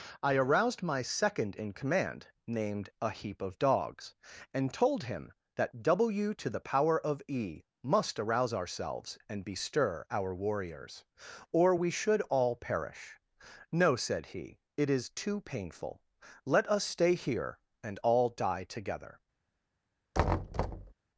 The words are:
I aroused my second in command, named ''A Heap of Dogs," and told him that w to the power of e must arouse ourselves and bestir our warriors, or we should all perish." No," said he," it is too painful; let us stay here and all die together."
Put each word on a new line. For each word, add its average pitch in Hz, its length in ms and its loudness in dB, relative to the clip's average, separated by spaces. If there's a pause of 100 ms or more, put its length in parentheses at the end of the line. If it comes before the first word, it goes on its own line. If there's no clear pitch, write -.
(240)
I 139 100 4
aroused 151 480 4
my 143 220 0
second 143 540 0
in 104 160 -6
command, 131 580 -2 (160)
named 104 420 -4 (140)
''A 110 80 0
Heap 101 280 -10
of 98 200 -8
Dogs," 104 560 0 (360)
and 135 220 -2
told 254 300 2
him 90 280 -8 (260)
that 117 260 -2
w 208 500 2
to - 160 -6
the - 160 -6
power 156 400 2
of 147 220 -2
e 110 340 -4 (220)
must 175 340 2
arouse 113 340 0
ourselves 87 680 -6 (100)
and 101 160 -6
bestir 98 640 -2
our 95 240 -2
warriors, 90 720 -6 (460)
or 180 240 6
we 175 160 2
should 208 400 2
all 123 260 2
perish." - 640 -4 (540)
No," 160 240 4
said 90 300 -4
he," 73 300 -12 (200)
it 143 120 2
is 131 180 2
too 208 320 -6
painful; - 600 -8 (420)
let 175 240 4
us 208 160 2
stay 175 300 4
here 87 460 -2 (220)
and 101 200 -6
all 120 260 4
die 95 360 -2
together." 87 580 -8 (2000)